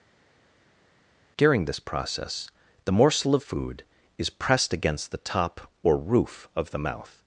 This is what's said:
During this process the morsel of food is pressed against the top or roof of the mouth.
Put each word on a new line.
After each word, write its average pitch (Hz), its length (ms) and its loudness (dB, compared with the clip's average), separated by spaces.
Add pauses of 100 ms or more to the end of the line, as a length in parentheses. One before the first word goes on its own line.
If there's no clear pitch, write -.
(1400)
During 135 280 4
this - 140 -6
process - 720 -8 (360)
the 95 80 2
morsel 139 420 4
of 135 80 -2
food 65 420 -8 (340)
is 110 120 -4
pressed - 440 0
against 78 380 -2
the - 60 -8
top - 440 -4 (200)
or 78 160 4
roof 95 580 0
of 80 160 -4
the 76 80 -6
mouth. 71 480 -8